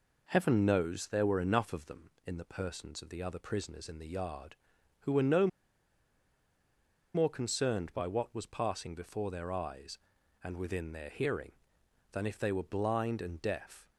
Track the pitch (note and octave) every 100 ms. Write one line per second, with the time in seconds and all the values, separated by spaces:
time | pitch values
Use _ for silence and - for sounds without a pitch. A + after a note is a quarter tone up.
0 | _ _ - F#3 F3 A2+ G2+ G2 E2 G2
1 | - G#2 G2+ G2 F2+ A2+ - E2+ D#2 C2+
2 | D#2+ _ - E2+ E2+ - F#2 - D2+ D2+
3 | E2 E2 F2+ E2+ - G#2 F2 D#2 E2 D#2+
4 | D#2+ F2+ F2+ C#2+ C#2 - _ _ _ _
5 | - C#3 C3+ E3 F#3+ _ _ _ _ _
6 | _ _ _ _ _ _ _ _ _ _
7 | _ E3+ D#3+ - A#2+ - C3 G#2+ E2 -
8 | F2+ G#2+ A#2+ A#2 - - A2+ F#2 - E2
9 | F2 G#2+ G2+ F2+ F2 F#2 D#2+ C2+ - -
10 | _ _ _ _ F2+ F2+ F2+ F#2 D#2+ D#2+
11 | D2+ - C#3 F#2 - _ _ _ _ _
12 | _ G2 G#2 - G#2+ F#2+ F2+ G2+ G#2+ A2+
13 | A#2 A#2 F2 E2+ G#2+ F2+ - - -